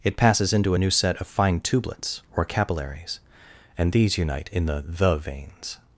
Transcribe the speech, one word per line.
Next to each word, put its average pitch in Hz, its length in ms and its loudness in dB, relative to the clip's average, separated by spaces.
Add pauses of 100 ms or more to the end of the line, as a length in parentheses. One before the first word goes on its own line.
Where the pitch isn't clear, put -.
It - 140 0
passes 107 360 4
into 101 200 2
a 90 60 2
new 92 140 2
set 90 300 0
of 92 60 -8
fine 92 340 2
tubelets - 600 -4 (160)
or 82 80 0
capillaries, 80 720 -4 (580)
and 87 140 2
these 110 260 4
unite 73 360 -2
in 87 120 0
the 73 220 -2
the 85 300 2
veins. 69 600 -12 (200)